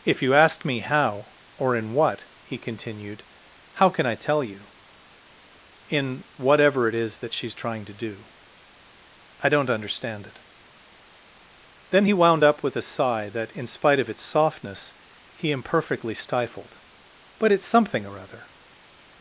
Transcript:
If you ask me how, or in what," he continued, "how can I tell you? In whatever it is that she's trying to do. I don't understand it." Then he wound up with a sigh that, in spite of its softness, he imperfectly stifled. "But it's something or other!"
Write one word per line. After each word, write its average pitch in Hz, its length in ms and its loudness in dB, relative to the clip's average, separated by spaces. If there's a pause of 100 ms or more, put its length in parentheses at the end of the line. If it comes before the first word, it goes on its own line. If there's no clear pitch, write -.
If - 200 0
you 131 100 2
ask 156 320 4
me 127 140 -2
how, 110 540 -2 (260)
or 127 160 0
in 110 180 -4
what," 131 320 0 (160)
he - 160 -10
continued, 107 680 -10 (500)
"how 190 160 4
can 160 180 0
I 113 80 0
tell 151 280 -2
you? 101 260 -12 (1200)
In 139 340 -4 (140)
whatever 139 500 4
it 110 80 0
is 113 240 -4
that 117 140 -8
she's 117 200 -8
trying 113 320 -8
to 101 80 -14
do. 104 320 -10 (1160)
I 139 80 2
don't 143 200 2
understand 107 560 -6
it." - 140 -20 (1500)
Then 196 140 4
he 202 100 4
wound 170 320 6
up 147 200 4
with 135 140 -4
a 113 60 -2
sigh 113 480 -2
that, 113 220 -6
in 139 120 -8
spite 143 340 2
of 113 100 -2
its 107 120 -8
softness, - 720 -2 (400)
he 156 180 -2
imperfectly 131 600 -2
stifled. - 680 -4 (600)
"But 220 120 4
it's 196 140 2
something 196 400 2
or 101 140 -12
other!" - 320 -18 (680)